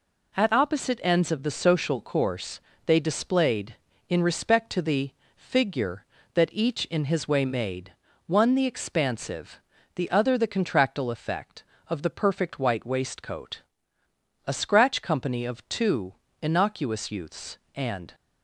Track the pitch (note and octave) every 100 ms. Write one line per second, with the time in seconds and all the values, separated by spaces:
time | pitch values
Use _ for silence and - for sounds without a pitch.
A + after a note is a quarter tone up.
0 | _ _ _ - G#3+ A#3 C#4+ D4 - B3
1 | F3+ F3 E3+ D3+ D3 - F3+ F3 - B2
2 | - D#3+ G#2+ F2 - - _ _ - D#3+
3 | D#3 - - F3+ D3+ A2 G#2 - _ _
4 | _ F3+ E3+ - - A3+ A3+ - D#3+ C#3
5 | C#3 _ _ _ - B3+ G#3+ C#3+ F#2+ F#2+
6 | _ _ _ - E3 - A#3 - - D#3+
7 | C#3 D#3+ - C#3+ C3+ B2+ G#2 F2+ F2+ _
8 | _ _ - F#3+ A#3+ C4 C4 - - E3
9 | C3+ A2+ - E2+ D2+ - _ _ _ -
10 | F3 F#3+ A3 B3+ A3 F#3+ F3+ D#3 C3+ -
11 | B2 A#2 - E2+ - - _ _ _ D3+
12 | D#3+ - G3+ - F3 - C3 A#2 A#2 C3
13 | C3 - - E2+ B1+ - _ _ _ _
14 | _ _ _ _ - F3 - G#3 C4 -
15 | - D3 C3+ B2 A#2+ A#2+ _ - A3+ C3
16 | F#2 _ _ _ D3+ E3 G#3 - C3 A2
17 | - G#2 D#2 - - - _ - B2+ F#2+
18 | E2 - _ _